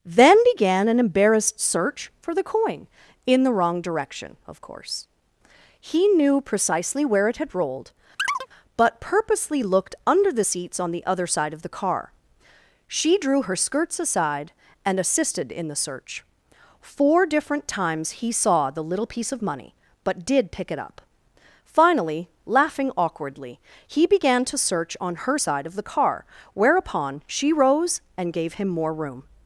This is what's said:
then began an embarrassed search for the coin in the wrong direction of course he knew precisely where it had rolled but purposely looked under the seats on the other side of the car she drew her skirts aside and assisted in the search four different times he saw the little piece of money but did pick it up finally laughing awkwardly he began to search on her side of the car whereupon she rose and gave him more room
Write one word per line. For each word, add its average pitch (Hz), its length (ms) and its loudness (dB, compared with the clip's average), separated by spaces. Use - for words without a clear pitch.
then 247 320 8
began 196 360 2
an 233 120 4
embarrassed 214 600 2
search - 600 -2
for - 140 -8
the 370 100 0
coin 415 440 -2
in 254 160 4
the 262 80 2
wrong 175 300 0
direction 156 560 -8
of - 120 -20
course - 480 -14
he 349 300 0
knew 285 320 4
precisely 190 640 -2
where 208 220 2
it 240 100 -2
had 294 180 -8
rolled 135 360 -4
but - 260 2
purposely 392 640 -2
looked 190 320 0
under 370 240 4
the 226 140 -2
seats 180 380 -6
on 170 100 -4
the 170 160 -8
other 180 200 -2
side 151 260 -4
of 156 100 -16
the 165 60 -12
car - 440 -4
she 330 280 2
drew 277 260 2
her 185 120 -4
skirts - 440 -2
aside 156 540 -2
and 190 140 0
assisted 180 540 -2
in 160 160 -8
the 147 80 -8
search - 480 -10
four 320 460 2
different 294 420 -4
times 160 420 -4
he 233 220 -8
saw 160 380 2
the 156 120 -8
little 185 240 -4
piece - 240 -8
of 240 120 -6
money 143 340 -8
but 185 220 -4
did 254 260 2
pick - 200 -10
it - 80 -4
up - 220 -14
finally 180 640 2
laughing 269 520 0
awkwardly 139 640 -6
he 311 180 2
began 269 400 2
to 277 140 -6
search - 420 -4
on 180 140 -4
her 269 240 -4
side 143 300 -4
of 175 100 -12
the 208 60 -6
car 202 420 -2
whereupon 196 720 0
she - 260 -2
rose 302 480 2
and 175 160 -4
gave 165 220 -4
him 196 140 -4
more 160 260 -2
room 139 300 -8